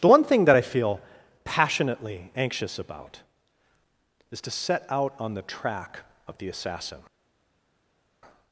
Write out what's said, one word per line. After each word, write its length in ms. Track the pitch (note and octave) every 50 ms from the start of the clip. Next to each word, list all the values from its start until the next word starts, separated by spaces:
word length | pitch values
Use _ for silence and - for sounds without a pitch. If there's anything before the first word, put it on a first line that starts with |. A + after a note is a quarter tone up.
The 60 | -
one 180 | F3+ B3 D4+ D4
thing 220 | - C#4+ A3+ F#3
that 100 | D3+ C3+
I 80 | B2+
feel 380 | A#2+ - - B2+ A#2 G#2 G2+ G2+ - - - - _ _ _ _ _
passionately 840 | - - D#3+ D#3 D3 - - D3+ C3 A#2+ - A#2 G#2+ G2+ F2 F2 F#2 _
anxious 420 | B2 C3 B2 - - A2 F#2 -
about 440 | - F2+ - D#2 D2 C#2 - - - _ _ _ _ _ _ _ _ _ _ _ _ _ _ _ _ _ _ _ _ _ _
is 100 | A#2 -
to 100 | - B2
set 340 | - - - - F3 D#3+ - -
out 240 | C3 C#3 C#3 C3+ -
on 160 | - A#2 A2 G#2+
the 80 | G2
track 580 | F#2 - - - - B2 G#2+ F#2+ D#2+ - - - - _ _ _ _
of 100 | - D#2+
the 100 | - G2+
assassin." 520 | F#2 - - - F#2+ F2 E2 - - E2 D2+ D#2+ - _ _ _ _ _ _ _ _ _ _ _ _ _ _ _ _ _ _ _ _ _ _ - - _ _ _ _